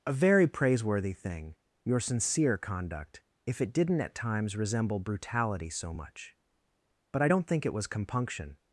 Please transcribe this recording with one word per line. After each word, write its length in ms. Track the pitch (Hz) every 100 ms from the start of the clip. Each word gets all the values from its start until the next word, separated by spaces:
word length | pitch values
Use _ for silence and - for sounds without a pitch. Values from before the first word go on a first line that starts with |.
| -
A 60 |
very 340 | 135 185 196 170
praiseworthy 640 | - 135 127 110 101 98
thing 400 | 92 98 85 78 - _ _
your 140 | - 123
sincere 580 | - 123 - - 147 101
conduct, 640 | - 92 90 80 76 - _ _
if 160 | - -
it 100 | 113
didn't 300 | 156 175 170
at 140 | 95
times 400 | - 117 107 107
resemble 420 | 101 104 113 110 104
brutality 720 | 98 101 - 117 113 95 82
so 240 | - 87
much. 460 | 82 71 - - _ _ _ _ _ _ _ _
But 100 | 135
I 60 |
don't 220 | 147 185 170
think 180 | 165
it 100 | 139
was 140 | 107 101
compunction. 680 | 110 101 123 120 - 73 69 _